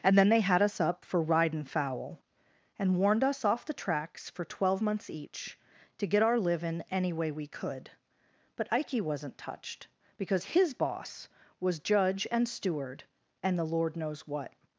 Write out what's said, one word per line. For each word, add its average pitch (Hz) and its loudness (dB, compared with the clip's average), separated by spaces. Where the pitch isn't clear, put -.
And 190 6
then 196 8
they 226 6
had 185 4
us 202 2
up 165 0
for 175 0
ridin' 160 2
foul, 139 -4
And 185 2
warned 208 2
us 269 -2
off 226 0
the 285 -6
tracks - -6
for - -8
twelve 190 0
months 214 -2
each, - -10
To 202 -2
get 202 4
our 233 2
livin' 170 0
any 180 0
way 160 0
we 147 -6
could; 135 -8
But - -4
Ikey 254 0
wasn't 151 -4
touched, - -12
because 185 -2
his 339 2
boss - -6
Was 180 0
judge 196 2
and 233 2
steward 147 -4
and 185 0
the 165 0
Lord 165 0
knows 156 -6
what. 143 -6